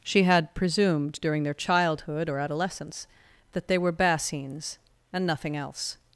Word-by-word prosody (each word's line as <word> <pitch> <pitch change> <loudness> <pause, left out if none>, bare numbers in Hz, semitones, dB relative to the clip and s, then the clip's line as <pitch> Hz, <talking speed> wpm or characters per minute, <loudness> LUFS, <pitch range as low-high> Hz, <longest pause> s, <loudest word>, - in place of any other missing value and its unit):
She 200 - +5
had 175 -3 +5
presumed 170 -5 +1
during 150 -2 0
their 145 0 -1
childhood 160 0 +1
or 140 -1 -2
adolescence 150 +6 -4 0.5
that 180 - -5
they 185 -2 +4
were 180 0 +1
Basines 155 -4 0 0.4
and 185 0 -1
nothing 155 -2 -2
else. 140 -2 -6
160 Hz, 145 wpm, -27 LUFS, 145-180 Hz, 0.5 s, She